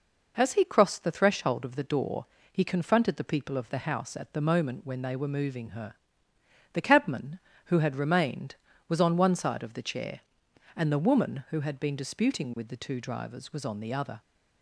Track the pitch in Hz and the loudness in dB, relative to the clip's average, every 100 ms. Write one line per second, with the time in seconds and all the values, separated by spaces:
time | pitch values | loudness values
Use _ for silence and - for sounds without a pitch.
0 | _ _ _ - 262 - 370 - 202 - | _ _ _ 0 2 4 4 6 6 4
1 | 175 - 196 - 143 120 123 127 135 143 | -6 4 2 4 0 -2 -4 -8 -2 0
2 | - - - _ _ - 185 180 - 226 | 0 -4 -8 _ _ -2 0 -2 4 4
3 | 226 - 139 151 - 135 120 131 127 120 | 4 -2 -4 -4 -2 -6 -4 -6 -4 -4
4 | 123 - - 151 151 175 143 123 135 127 | -6 -12 -8 -2 2 2 0 -6 -8 -6
5 | 127 131 143 143 143 127 113 107 104 - | -6 -4 -4 -2 -4 -6 -10 -10 -12 -14
6 | _ _ _ _ _ _ _ 170 - 285 | _ _ _ _ _ _ _ -6 6 6
7 | 233 127 139 170 _ _ _ 175 151 135 | 6 -6 -6 -14 _ _ _ 2 4 0
8 | 143 180 143 - 135 - _ _ _ 165 | 2 2 2 -4 -12 -16 _ _ _ 2
9 | 170 170 185 180 147 117 117 123 - - | 4 6 4 4 -2 -4 -8 -8 -8 -8
10 | 117 - _ _ _ _ _ - 156 147 | -8 -10 _ _ _ _ _ -2 0 2
11 | 180 277 156 127 - 160 143 135 147 139 | 4 4 2 -4 -6 -4 -4 -4 -4 -4
12 | 135 - 240 - 135 117 110 123 - 131 | -8 0 0 0 -6 -6 -6 -10 -6 -6
13 | 123 117 117 123 - 151 123 104 110 135 | -4 -6 -6 -10 -10 -8 -6 -6 -4 -4
14 | 135 110 _ _ _ _ | -4 -10 _ _ _ _